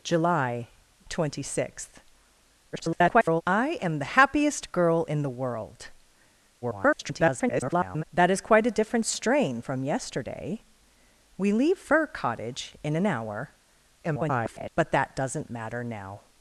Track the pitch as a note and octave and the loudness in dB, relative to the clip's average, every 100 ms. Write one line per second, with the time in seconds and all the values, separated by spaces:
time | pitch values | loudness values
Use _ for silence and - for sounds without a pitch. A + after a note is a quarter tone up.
0 | - E3+ E3+ E3+ B2+ A#2+ A#2 - _ _ | 0 2 4 2 0 -2 -8 -16 _ _
1 | - - D3+ - C3+ - B2+ - - - | -10 -2 -2 -2 -6 -4 -4 -8 -16 -18
2 | - _ _ _ _ _ _ D#3 E3 E3 | -20 _ _ _ _ _ _ -6 -4 2
3 | F3 A#3 G3 E3 F3+ G3+ C4+ F4 E3+ D#3 | 4 6 4 2 2 0 0 -2 -2 -2
4 | - - C#4 D4 D4 - - F3+ E3+ E3 | 2 4 4 4 0 -2 -4 2 4 2
5 | D#3+ D3+ C#3+ B2 B2+ A#2 F#2 - - - | 0 -2 -4 -4 -6 -6 -10 -14 -20 -20
6 | _ _ _ _ _ _ A#2+ G#2 C4 D#4 | _ _ _ _ _ _ -6 0 0 0
7 | - - E3 - B3 - D#3+ F3 F3+ D3+ | -6 0 0 2 0 0 0 0 0 -4
8 | - - F3 F#3+ - A3 A3+ G#3+ A3 A#3 | -2 2 4 2 4 4 4 0 0 0
9 | A3 - G#3+ C#4+ E3+ A#2 - C3 C3+ A3 | -2 -2 2 2 2 -2 -4 -4 -2 -4
10 | - D3+ A2 - A2+ G#3 _ _ _ _ | -4 -6 -6 -8 -8 -8 _ _ _ _
11 | _ _ _ - G3+ G#3+ D4 F#4+ - D#4 | _ _ _ -2 0 4 2 2 2 2
12 | D4+ - B2+ A2 A2 D3 - - D3+ D#3 | 2 -2 -4 -4 -8 -10 -12 -8 -2 0
13 | G#3 B2+ A2 G#2 - _ _ _ _ _ | 2 0 -4 -6 -8 _ _ _ _ _
14 | F3 D3 D#3+ B2+ A2 - - - D#3+ D3 | -4 -2 0 0 -2 -6 -6 -2 2 2
15 | - - C3+ D#3 - A#2 A2 A#2+ A#2+ A2 | 0 -2 -4 -4 -8 -10 -8 -8 -6 -8
16 | G2 G2+ _ _ | -10 -14 _ _